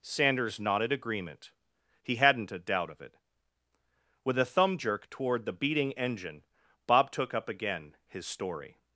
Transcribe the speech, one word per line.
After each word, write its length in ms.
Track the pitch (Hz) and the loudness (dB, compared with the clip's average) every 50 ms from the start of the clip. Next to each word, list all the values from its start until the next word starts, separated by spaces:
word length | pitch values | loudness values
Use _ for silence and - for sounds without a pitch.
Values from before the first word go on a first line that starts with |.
Sanders 580 | - - - - 147 139 131 127 120 110 98 - | -10 -8 0 2 4 4 4 2 -2 -2 -4 -2
nodded 320 | 104 104 98 104 113 120 | 0 2 2 2 2 0
agreement. 600 | 143 123 - 113 110 101 90 80 80 _ - - _ _ _ _ _ _ _ _ _ _ | -2 -4 -2 -6 -4 -4 -6 -8 -12 _ -20 -20 _ _ _ _ _ _ _ _ _ _
He 140 | _ - 123 | _ -6 0
hadn't 360 | 113 139 139 135 120 104 90 | 6 6 6 6 4 -4 -6
a 80 | 104 90 | -8 -10
doubt 300 | 87 - 98 92 85 78 | -4 -2 -2 -2 -2 -4
of 120 | 76 _ | -8 _
it. 140 | 69 62 _ _ _ _ _ _ _ _ _ _ _ _ _ _ _ _ _ _ _ _ _ _ _ | -18 -18 _ _ _ _ _ _ _ _ _ _ _ _ _ _ _ _ _ _ _ _ _ _ _
With 140 | 131 123 | 0 2
a 80 | 127 127 | 2 0
thumb 320 | - - 185 185 190 190 | 2 4 4 4 4 2
jerk 320 | 156 - 113 104 104 - _ | 0 0 -2 -2 -2 -6 _
toward 360 | - - 135 127 123 117 107 | -10 -6 -2 0 0 0 -2
the 80 | 104 92 | -6 -4
beating 400 | 87 143 143 156 147 139 135 - | -2 -2 0 0 0 0 -2 -2
engine, 500 | 131 127 127 120 98 92 82 76 73 _ _ _ _ _ _ _ _ _ | -4 -4 -4 -4 -6 -8 -10 -12 -12 _ _ _ _ _ _ _ _ _
Bob 240 | - 120 131 139 131 | 6 6 6 6 4
took 220 | - - 131 - - | 0 -4 -4 -2 -2
up 140 | 113 - | -4 -4
again 480 | - 104 95 110 101 95 80 76 76 - _ _ | -4 -8 -4 -4 -4 -4 -4 -6 -12 -20 _ _
his 180 | _ - 95 82 | _ -12 -10 -8
story. 520 | - - - 98 92 85 76 67 - - _ _ _ _ | -10 -8 -6 -6 -6 -6 -8 -10 -14 -20 _ _ _ _